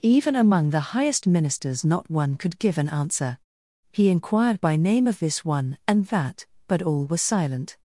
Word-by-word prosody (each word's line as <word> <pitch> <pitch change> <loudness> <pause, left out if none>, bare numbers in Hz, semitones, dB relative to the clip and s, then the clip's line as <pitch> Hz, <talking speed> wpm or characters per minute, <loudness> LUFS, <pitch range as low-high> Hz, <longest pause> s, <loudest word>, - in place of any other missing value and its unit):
Even 275 +5 +4
among 195 -11 +4
the 155 - +1
highest 260 - -1
ministers 145 -6 0
not 170 +3 0
one 150 -3 -1
could 175 +4 -5
give 190 -7 0
an 145 0 -1
answer. 145 -4 -3 0.5
He 200 -1 +4
inquired 215 +5 +1
by 165 -3 +1
name 205 +11 +3
of 225 -6 0
this 160 -3 -2
one 140 -3 -2
and 210 -2 +2
that, 190 - -4 0.2
but 180 -2 +1
all 150 -5 -1
were 170 +4 -2
silent. 160 - -1
170 Hz, 180 wpm, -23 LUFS, 150-210 Hz, 0.5 s, Even